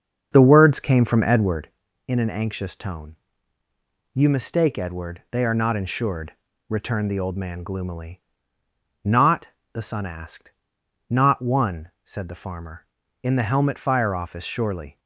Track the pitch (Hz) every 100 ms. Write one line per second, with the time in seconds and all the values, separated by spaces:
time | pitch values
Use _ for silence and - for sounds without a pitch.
0 | _ _ _ 135 127 151 156 135 - 127
1 | 120 117 98 117 98 80 - _ _ _
2 | - 123 113 90 110 - 95 - 98 80
3 | 76 80 _ _ _ _ _ _ _ _
4 | _ 131 147 135 - 170 160 - 90 90
5 | 87 85 _ 123 120 113 113 110 92 -
6 | 113 82 80 _ _ _ _ 107 - 110
7 | 104 98 92 95 95 87 87 95 92 85
8 | 82 92 _ _ _ _ _ _ _ _
9 | 101 120 147 165 - _ _ 113 - 107
10 | 98 80 82 - - _ _ _ _ _
11 | _ 123 139 135 123 135 113 85 82 _
12 | - - 87 85 95 87 82 78 _ _
13 | _ _ 123 131 104 135 143 - - 131
14 | 110 92 87 85 - - 110 90 73 _